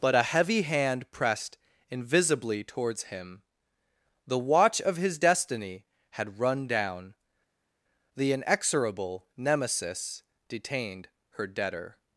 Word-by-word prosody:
But 130 -1 +4
a 120 - +7
heavy 200 - +3
hand 140 -6 0
pressed - - -2 0.3
invisibly 125 -4 +1
towards 115 -1 -4
him, 95 0 -13 0.8
the 125 -1 0
watch 155 - +5
of 195 -2 0
his 180 -3 -1
destiny 125 - +2 0.3
had 105 -1 -7
run 130 +2 0
down, 100 -4 -2 1.0
the 135 +1 +1
inexorable 110 - 0
Nemesis 135 -2 -1 0.2
detained 110 -5 -6 0.2
her - - -6
debtor. - - -6
125 Hz, 110 wpm, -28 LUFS, 105-150 Hz, 1.0 s, a